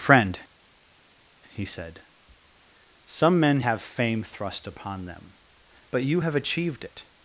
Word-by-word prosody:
"Friend," 115 Hz, -, +7 dB, 1.1 s
he 100 Hz, -, -7 dB
said, 85 Hz, -4 st, -8 dB, 1.0 s
"some 170 Hz, +3 st, +4 dB
men 145 Hz, -3 st, +5 dB
have 120 Hz, -4 st, 0 dB
fame 115 Hz, -3 st, -1 dB
thrust -, -, -8 dB
upon 95 Hz, -2 st, -10 dB
them, 90 Hz, -2 st, -15 dB, 0.6 s
but 125 Hz, +1 st, 0 dB
you 170 Hz, +5 st, +2 dB
have 165 Hz, -3 st, -1 dB
achieved 145 Hz, 0 st, -1 dB
it. -, -, -14 dB
125 Hz, 125 wpm, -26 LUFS, 100-150 Hz, 1.1 s, Friend